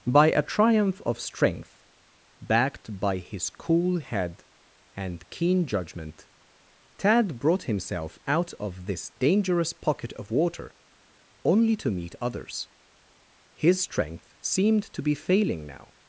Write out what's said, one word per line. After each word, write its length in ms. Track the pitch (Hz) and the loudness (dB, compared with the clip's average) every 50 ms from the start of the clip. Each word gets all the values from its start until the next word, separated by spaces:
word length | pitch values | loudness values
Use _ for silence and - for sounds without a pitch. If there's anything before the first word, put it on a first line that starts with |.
| _ | _
By 240 | 127 127 143 151 160 | 4 6 6 6 6
a 100 | - - | 4 2
triumph 580 | 139 - - - 208 233 226 214 208 196 185 - - | 0 0 2 2 4 4 4 4 2 2 -2 -2 -2
of 140 | - 117 - | -4 -4 -2
strength, 640 | - - - - - 104 87 - - - _ _ _ _ _ _ _ _ _ _ _ _ _ _ | -6 -12 -2 0 0 0 0 -2 -12 -16 _ _ _ _ _ _ _ _ _ _ _ _ _ _
backed 580 | - - 110 117 127 139 - - - - 104 95 | -2 0 2 2 2 0 -4 -8 -10 -10 -6 -2
by 180 | 104 101 98 | 0 0 0
his 340 | 92 87 - - 92 - - | -2 -4 -8 -8 -6 -6 -8
cool 480 | - - - - 165 170 175 180 180 175 | -8 -10 -2 0 2 2 2 0 -2 -2
head 460 | 135 - 120 101 92 87 85 - - _ _ _ _ _ _ _ _ _ _ | -4 -4 -2 -2 -2 -2 -4 -10 -20 _ _ _ _ _ _ _ _ _ _
and 320 | 101 95 92 87 85 - _ | -6 -6 -6 -6 -8 -10 _
keen 380 | - - 170 175 185 185 170 | -6 -2 0 2 2 2 0
judgment, 580 | 131 - 98 87 - - 85 80 78 - - - _ _ _ _ _ _ _ _ _ _ _ _ _ _ | 0 -2 -4 -4 -4 -10 -10 -10 -10 -12 -14 -20 _ _ _ _ _ _ _ _ _ _ _ _ _ _
Tad 400 | - - 202 226 240 226 185 135 | -2 2 4 4 4 2 0 -4
brought 260 | 117 - 151 175 180 - | 0 2 2 2 2 0
himself 540 | - 107 95 - - 98 85 80 80 - - _ | -2 -2 -2 -2 -4 -4 -4 -4 -6 -10 -10 _
out 260 | 135 143 160 180 - - - | -2 0 0 0 -4 -6 -6
of 280 | 104 98 90 92 90 | -6 -6 -6 -8 -6
this 240 | 95 95 - - - | -6 -6 -6 -6 -14
dangerous 640 | _ _ 123 143 185 208 190 180 180 175 165 - - | _ _ 2 2 4 2 2 2 0 0 0 -2 -6
pocket 380 | _ - 160 143 - - 113 - | _ -2 -2 -2 -2 -6 -10 -8
of 180 | - 107 - | -10 -6 -2
water, 420 | 110 135 170 170 - - 65 - - _ _ _ _ _ _ _ _ _ _ _ _ _ _ | 0 2 2 0 -2 -6 -14 -14 -16 _ _ _ _ _ _ _ _ _ _ _ _ _ _
only 300 | 143 185 220 233 220 220 | 4 4 4 4 4 2
to 160 | 208 - 131 | 0 0 -2
meet 240 | 98 90 87 90 - - | -2 -2 -4 -6 -8 -6
others. 480 | 120 127 120 78 - - - - - _ _ _ _ _ _ _ _ _ _ _ _ _ _ _ _ _ _ | -6 -4 -4 -6 -10 -10 -10 -12 -12 _ _ _ _ _ _ _ _ _ _ _ _ _ _ _ _ _ _
His 280 | - - 165 185 185 | 0 2 2 2 2
strength 540 | - - - - 85 78 80 80 _ _ _ _ | -2 -4 -2 -2 -2 -2 -6 -12 _ _ _ _
seemed 440 | - - - - 196 220 220 214 208 | -8 -4 0 2 2 4 2 2 0
to 180 | - - - | -2 -10 -4
be 140 | 139 151 147 | -2 -2 -2
failing 500 | - - - 185 208 214 143 95 80 76 | -2 0 2 2 2 2 0 -2 -4 -6
now. 260 | 71 69 - - - _ _ _ | -10 -12 -14 -18 -20 _ _ _